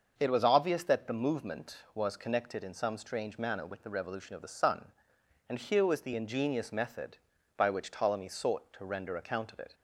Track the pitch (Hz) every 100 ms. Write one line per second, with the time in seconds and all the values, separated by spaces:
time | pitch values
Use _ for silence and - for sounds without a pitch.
0 | _ _ 139 123 117 139 165 170 170 135
1 | - 113 127 156 117 78 78 - - 110
2 | 101 - 117 117 117 110 95 87 113 110
3 | - 117 107 104 117 101 82 98 110 101
4 | 90 95 - 90 - - 151 85 - _
5 | _ _ _ _ _ 123 - 208 190 151
6 | 135 110 107 123 143 123 - 107 120 -
7 | 65 - _ _ _ - 101 95 - -
8 | 110 101 92 - 127 101 - - 95 98
9 | 90 85 - 120 110 - - _